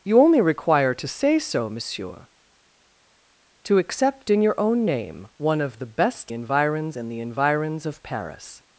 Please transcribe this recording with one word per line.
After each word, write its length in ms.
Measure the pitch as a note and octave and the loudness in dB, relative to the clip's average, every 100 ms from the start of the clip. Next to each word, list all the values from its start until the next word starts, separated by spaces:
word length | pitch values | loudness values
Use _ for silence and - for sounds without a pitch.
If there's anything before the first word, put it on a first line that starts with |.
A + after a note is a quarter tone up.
You 160 | G3 A3+ | 6 6
only 220 | D#4 D#4+ | 8 6
require 540 | E3 D3+ - D3 C3+ | 4 0 2 4 2
to 120 | B2 C3+ | -2 -8
say 300 | - F#3 D#4 | -2 0 2
so, 320 | - C#3 A2 | 0 -4 -4
monsieur, 580 | A2 - - F2+ F2+ - _ _ _ _ _ _ _ _ _ _ _ _ _ | -8 -10 -10 -10 -12 -20 _ _ _ _ _ _ _ _ _ _ _ _ _
to 160 | - G3 | 2 2
accept 500 | F3+ - C4 C4 - | 2 0 0 0 0
in 140 | G#3 | 2
your 160 | G#3+ - | 2 2
own 260 | G#3+ A#3+ | 0 2
name 440 | G#3+ C3 F#2 D#2 G2+ _ | 0 -2 -4 -12 -18 _
one 220 | D3+ D#3 | -2 0
of 200 | C#3 A2+ | -2 -6
the 80 | B2 | -10
best 440 | A2 G#3 - - | -2 -2 -2 -12
environs 680 | A#2 A#2 C#3 D3+ D#3 D#3 | -10 -2 0 0 -2 -6
in 140 | B2+ A#2 | -6 -8
the 120 | A#2 | -8
environs 680 | A#2 A#2+ C#3+ D3+ D#3 D#3 D3+ | -6 -2 0 0 -2 -6 -8
of 160 | C#3+ | -10
Paris. 640 | - A#2+ E2+ D2 - - _ | -8 -8 -8 -12 -20 -20 _